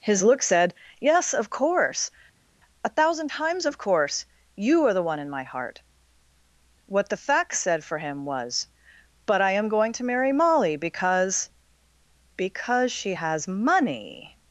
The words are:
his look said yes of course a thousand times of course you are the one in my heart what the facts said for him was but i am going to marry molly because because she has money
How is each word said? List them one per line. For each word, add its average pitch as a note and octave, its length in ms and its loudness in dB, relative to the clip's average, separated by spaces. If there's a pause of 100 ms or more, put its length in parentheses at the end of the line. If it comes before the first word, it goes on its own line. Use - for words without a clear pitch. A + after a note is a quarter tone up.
his G3+ 200 2
look B3 180 6
said F3 320 2 (260)
yes D#4+ 320 2
of - 200 -4
course C4 580 0 (720)
a A3 60 -2
thousand D#4 400 0
times D#4+ 380 -4
of D4 120 -2
course D#3+ 500 0 (280)
you C#4+ 320 2
are G#3 60 4
the F#3 100 0
one D#3+ 160 -2
in C#3+ 140 -8
my C3+ 120 -8
heart B2+ 380 -10 (1040)
what G3 240 -2
the G3+ 80 -2
facts - 440 -2
said E3 220 0
for - 140 -6
him C#3+ 300 -6
was B2 400 -6 (580)
but F#3+ 160 2
i F#3+ 120 2
am G#3 160 0
going A3 240 0
to A#3+ 120 -8
marry B3+ 280 0
molly C#4 440 2
because F#3 720 -2 (880)
because A#3+ 560 -2
she F#3+ 220 -6
has D#3+ 340 -4
money F#3+ 920 -2 (140)